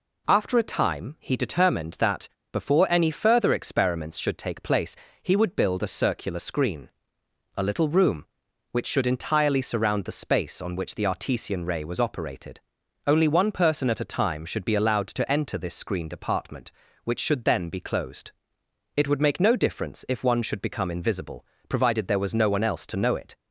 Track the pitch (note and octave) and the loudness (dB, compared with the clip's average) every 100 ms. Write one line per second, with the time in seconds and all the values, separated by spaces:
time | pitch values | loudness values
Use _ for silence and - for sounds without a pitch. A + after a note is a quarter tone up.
0 | _ _ - G3 - A#3+ A3+ - A2 D2+ | _ _ 2 2 4 2 2 0 0 0
1 | G2 D#3+ - B2+ B2 - F3+ G#2+ D#2+ - | -6 -10 -4 -2 0 2 2 2 -4 0
2 | G#2+ G2 - _ _ G#2 - D3 F3+ F3 | 0 0 -8 _ _ -6 2 4 4 4
3 | E3 - G#3+ A#3 F3 A2 - - F#2+ E2+ | 2 2 4 4 4 0 0 2 2 0
4 | D#2+ - - F2+ F#2 E2+ - B2+ E2+ - | -4 -4 -4 -2 -6 -6 0 0 0 -8
5 | - _ - G3 G#3+ - G2+ F2+ G#2 - | -14 _ 0 2 2 2 2 2 -2 0
6 | A2 F2 - F2 - - B2+ D#2 B1 _ | 0 0 -4 -4 -4 0 0 -2 -12 _
7 | _ _ _ _ _ - G2 G#2+ D#3 E3+ | _ _ _ _ _ -2 -2 2 2 4
8 | E3+ D#2 - _ _ _ _ B2 - C#3 | 4 2 -8 _ _ _ _ -4 0 0
9 | B2 B2+ - D3+ D3+ C#3 - A2+ G#2+ G#2 | 2 0 0 2 2 2 0 0 0 0
10 | F#2 - - B2+ D2+ - F2+ F2+ F#2 - | -2 -6 0 0 0 -6 -4 -4 -4 -2
11 | G2+ F#2 - B2 - F#2 E2+ E2 D#2 F2+ | -2 -2 -2 -2 -2 -2 -2 -2 -4 -2
12 | A#2 - D2+ C2+ C#2 - _ _ _ _ | -2 -2 -8 -8 -14 -16 _ _ _ _
13 | - D#3 D#3 D#3+ G#3 G3+ E3+ D3+ B2+ A2+ | 0 2 4 2 0 2 0 2 -2 -2
14 | A2+ - G2+ D#2 E2 G#2+ F#2+ G#2 A2 G#2+ | -4 -2 -2 -2 -6 -4 0 2 2 0
15 | G2 - A#2+ C#3+ D3 F#2 F2 - - F#2 | -2 -4 0 0 -2 -4 -4 -6 -4 -4
16 | D#2+ E2+ - G2 - C#2 - _ _ _ | -4 -6 -2 -4 -4 -14 -14 _ _ _
17 | - A#2+ - C#3+ A#2 A#2 E2+ F#2 - F#2+ | -4 -2 0 0 2 0 0 -6 -2 -4
18 | C#2 - - _ _ _ _ _ _ - | -2 -10 -12 _ _ _ _ _ _ -4
19 | C#3+ C#3 D3 - G3+ B3 A#2 - D#2+ - | 0 2 2 4 2 4 0 0 -6 -6
20 | - B2+ B2+ A#2+ A2+ G2+ G#2+ - F#2 F2 | -6 0 2 2 0 -2 -4 -2 -2 0
21 | F#2+ F#2 D2+ B1+ _ _ _ A#2+ B2 A2 | -2 -2 -6 -12 _ _ _ 0 2 0
22 | F#2+ G2+ G2 A2+ A2 G2+ A2 E2 - G2 | 0 0 2 2 2 2 0 -2 -4 0
23 | A#2 F#2 - - _ | 0 0 -6 -20 _